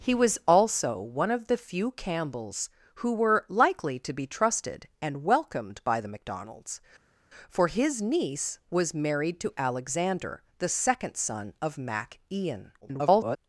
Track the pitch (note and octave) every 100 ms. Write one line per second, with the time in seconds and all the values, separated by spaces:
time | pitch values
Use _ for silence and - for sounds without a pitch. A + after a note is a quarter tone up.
0 | - B3 A#3+ - - F3 A3 - C3 G2+
1 | A2 B2+ F#3+ A#3+ A3+ A#3+ - F3+ A#3 -
2 | - E3 D3+ B2 G#2+ G2+ - _ _ -
3 | A#3+ A3+ A3 G#3+ - G3 D#4 - D3+ C3
4 | - C3+ C3+ - A3 - - - - _
5 | D3+ C#3+ D#3 C4+ D#4 C3+ G2+ G2+ - A#2
6 | G#2 G#2+ - F#2 G#2 A#2 - - _ -
7 | _ _ _ - - - F3 F#3+ D4 B3
8 | G#3 E4+ F3 C#3 - - _ F3 E3+ D#3
9 | D3+ D3 D#3+ F3 G#3+ - C3 B2+ C3 D#3+
10 | F3+ F#3 - - _ _ F3+ - - B3
11 | G3 - - G#2+ G2+ - D#3 D3 B2+ G#2+
12 | - - _ G3 F3+ G#2 - _ - C3+
13 | D3 G3+ A#3 -